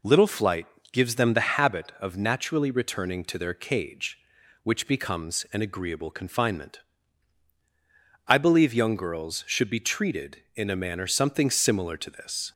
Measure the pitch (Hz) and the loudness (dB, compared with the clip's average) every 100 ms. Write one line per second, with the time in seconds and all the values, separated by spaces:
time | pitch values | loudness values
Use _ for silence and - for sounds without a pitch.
0 | 101 156 208 - 101 85 - _ - 123 | 6 6 6 4 0 0 -6 _ -4 0
1 | 120 117 117 113 - - 143 92 - - | 0 2 4 4 2 2 2 0 -10 -10
2 | 95 92 107 127 - 156 143 123 117 - | -8 -2 -2 -2 -2 -2 0 0 -2 -4
3 | 92 90 85 87 87 90 - 123 73 - | -4 -4 -6 -6 -6 -8 -2 -2 -2 -8
4 | - - _ _ _ _ - 113 - 135 | -10 -12 _ _ _ _ -2 -2 0 -2
5 | - 85 80 - - 104 107 92 90 78 | -2 -4 -4 -6 -4 -4 -4 -4 -6 -6
6 | 80 - 90 - 117 87 - - _ _ | -8 -10 -6 -2 -2 -2 -10 -18 _ _
7 | _ _ _ _ _ _ _ _ _ _ | _ _ _ _ _ _ _ _ _ _
8 | _ _ - 151 170 165 151 117 110 104 | _ _ 2 4 6 6 6 4 2 0
9 | 90 82 80 - - - 110 113 - - | -2 -6 -6 -8 -6 -2 0 -2 -4 -2
10 | 202 92 71 - _ - 101 95 90 87 | -2 -2 -8 -16 _ -6 -4 -2 -4 -4
11 | 92 - 139 151 139 - - 101 85 80 | -4 0 0 2 0 2 2 2 -2 -8
12 | - - - - - | -12 -14 -12 -10 -10